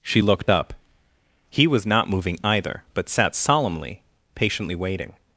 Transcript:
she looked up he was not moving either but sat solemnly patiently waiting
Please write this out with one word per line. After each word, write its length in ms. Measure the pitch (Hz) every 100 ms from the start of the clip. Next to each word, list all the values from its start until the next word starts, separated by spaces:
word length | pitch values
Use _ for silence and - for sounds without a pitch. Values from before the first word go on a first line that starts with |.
she 200 | - 110
looked 320 | 104 98 -
up 240 | 90 - - _ _ _ _ _ _ _
he 160 | - 156
was 200 | 127 101
not 240 | 110 -
moving 280 | 95 87 -
either 400 | 104 104 - - _
but 140 | - -
sat 260 | - 101
solemnly 680 | - - 151 120 80 69 - _ _ _
patiently 420 | - 107 - 98 87
waiting 380 | 92 95 65 - _